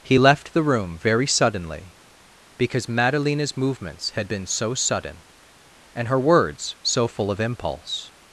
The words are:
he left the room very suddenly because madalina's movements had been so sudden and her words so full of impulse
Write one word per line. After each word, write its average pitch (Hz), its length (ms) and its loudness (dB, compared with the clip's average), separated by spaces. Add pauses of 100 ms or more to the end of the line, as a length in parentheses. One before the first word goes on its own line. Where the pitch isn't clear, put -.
he 131 140 4
left 135 380 4
the 165 100 2
room 104 340 0
very 117 300 2
suddenly 90 680 -2 (640)
because 123 300 -2
madalina's 143 680 0
movements 127 560 -4
had 107 160 -4
been 95 180 -6
so 113 280 -4
sudden 85 500 -4 (720)
and 117 120 -4
her 131 120 2
words 127 640 2
so 120 260 0
full 104 240 -2
of 98 80 -2
impulse - 720 -4 (220)